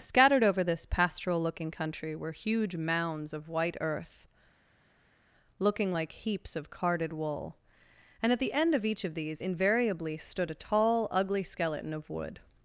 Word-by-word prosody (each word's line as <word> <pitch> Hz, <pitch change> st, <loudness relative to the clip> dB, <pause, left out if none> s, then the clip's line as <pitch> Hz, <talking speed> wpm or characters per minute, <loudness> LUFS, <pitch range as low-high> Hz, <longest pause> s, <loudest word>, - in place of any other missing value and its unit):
Scattered 265 Hz, 0 st, +8 dB
over 195 Hz, -3 st, +5 dB
this 170 Hz, -2 st, -1 dB
pastoral 175 Hz, -1 st, +1 dB
looking 165 Hz, -1 st, -3 dB
country 155 Hz, -1 st, -5 dB
were 160 Hz, -, -6 dB
huge 215 Hz, +2 st, -1 dB
mounds 165 Hz, -2 st, -1 dB
of 155 Hz, 0 st, -8 dB
white 165 Hz, +1 st, -1 dB
earth, 155 Hz, -, -5 dB, 1.3 s
looking 205 Hz, -1 st, +2 dB
like 165 Hz, -3 st, -2 dB
heaps 205 Hz, -6 st, -4 dB
of 155 Hz, -2 st, -7 dB
carded 175 Hz, -2 st, -1 dB
wool, 155 Hz, -2 st, -5 dB, 0.7 s
and 230 Hz, +2 st, +5 dB
at -, -, -1 dB
the 260 Hz, -, -1 dB
end 315 Hz, +3 st, +4 dB
of 255 Hz, -7 st, +1 dB
each 220 Hz, -1 st, 0 dB
of 180 Hz, -5 st, -4 dB
these 155 Hz, -2 st, -5 dB
invariably 185 Hz, -3 st, +1 dB
stood 175 Hz, +2 st, -4 dB
a 160 Hz, -, -7 dB
tall, 220 Hz, +3 st, +2 dB
ugly 195 Hz, +1 st, +1 dB
skeleton 160 Hz, -3 st, -2 dB
of 155 Hz, 0 st, -8 dB
wood. 80 Hz, 0 st, -7 dB
170 Hz, 160 wpm, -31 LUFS, 160-210 Hz, 1.3 s, Scattered